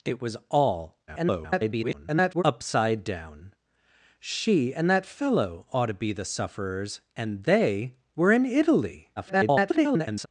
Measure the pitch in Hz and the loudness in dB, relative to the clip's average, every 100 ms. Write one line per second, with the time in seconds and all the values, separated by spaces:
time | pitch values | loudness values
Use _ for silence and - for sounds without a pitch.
0 | - 123 120 107 _ 147 135 87 80 _ | -6 -4 -6 -8 _ 2 4 0 -8 _
1 | - 156 170 90 76 185 110 113 117 135 | -16 -4 -2 -2 -2 -2 0 -2 -4 -4
2 | - 156 185 165 160 127 - 131 110 110 | -2 0 0 2 0 -2 -4 0 0 -2
3 | 98 87 80 76 92 _ _ _ _ _ | -4 -8 -10 -18 -20 _ _ _ _ _
4 | _ _ - - 226 185 123 156 175 190 | _ _ -10 -4 2 2 2 0 2 2
5 | 190 - 285 208 98 85 - 127 120 95 | 0 -6 0 2 0 -6 -4 -2 -2 -2
6 | 110 98 92 - 98 - 95 95 101 - | -4 -4 -6 -6 -6 -6 -6 -6 -8 -10
7 | _ - 113 101 98 208 160 101 127 _ | _ -8 -6 -4 2 2 2 0 -6 _
8 | _ - 180 233 262 262 320 233 98 73 | _ 0 4 4 4 2 4 2 2 -8
9 | _ - - 190 - 143 196 - 294 247 | _ -12 -2 0 4 4 4 2 2 2
10 | 156 104 - | 0 -6 -6